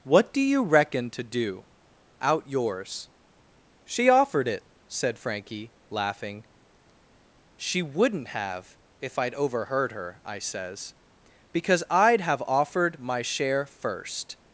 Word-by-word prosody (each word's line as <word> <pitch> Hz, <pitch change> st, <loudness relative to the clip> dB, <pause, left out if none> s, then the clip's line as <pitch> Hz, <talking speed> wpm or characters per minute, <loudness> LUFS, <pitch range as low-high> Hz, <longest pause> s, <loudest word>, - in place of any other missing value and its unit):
"What -, -, +6 dB
do 275 Hz, -, +2 dB
you 275 Hz, -1 st, +4 dB
reckon 150 Hz, -, +4 dB
to 125 Hz, -, -7 dB
do 115 Hz, -5 st, -4 dB, 0.5 s
out 155 Hz, -1 st, +2 dB
yours?" 115 Hz, -9 st, -4 dB, 0.7 s
'"She 245 Hz, +2 st, +3 dB
offered 270 Hz, +2 st, +6 dB
it," -, -, -4 dB, 0.2 s
said -, -, -2 dB
Frankie, 110 Hz, -1 st, -7 dB, 0.2 s
laughing. 105 Hz, +1 st, -5 dB, 1.1 s
'"She 180 Hz, -, -1 dB
wouldn't 175 Hz, -, +1 dB
have 95 Hz, -2 st, -7 dB, 0.2 s
if -, -, -9 dB
I'd 125 Hz, -, 0 dB
overheard 135 Hz, -2 st, -1 dB
her," 90 Hz, -4 st, -10 dB
I -, -, -9 dB
says; -, -, -7 dB, 0.6 s
"because 170 Hz, 0 st, +3 dB
I'd 220 Hz, +6 st, +7 dB
have 145 Hz, -6 st, 0 dB
offered 165 Hz, +4 st, +1 dB
my 125 Hz, -1 st, -3 dB
share 135 Hz, +2 st, 0 dB
first." 140 Hz, -, -7 dB
135 Hz, 125 wpm, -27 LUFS, 115-175 Hz, 1.1 s, I'd